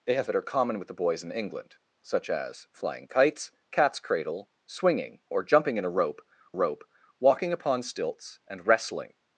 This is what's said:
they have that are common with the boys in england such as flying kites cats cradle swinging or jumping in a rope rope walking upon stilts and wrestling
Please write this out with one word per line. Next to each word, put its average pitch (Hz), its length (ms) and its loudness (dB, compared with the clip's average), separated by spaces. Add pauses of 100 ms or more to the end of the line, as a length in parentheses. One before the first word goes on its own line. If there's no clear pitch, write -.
they 127 100 2
have 131 140 -2
that 107 100 -2
are 95 60 2
common 120 360 0
with 90 100 -8
the - 60 -14
boys 85 300 0
in 85 80 -10
england 87 460 -8 (320)
such - 220 -2
as 69 420 -6
flying 67 340 -8
kites - 460 2 (180)
cats 147 300 2
cradle 82 480 -4 (180)
swinging 107 640 0
or 95 140 -2
jumping 151 340 4
in 95 80 -2
a 92 40 0
rope 87 320 0 (300)
rope 85 320 -2 (360)
walking 135 320 4
upon 139 300 0
stilts - 680 -8
and 92 200 -6
wrestling 90 460 2 (240)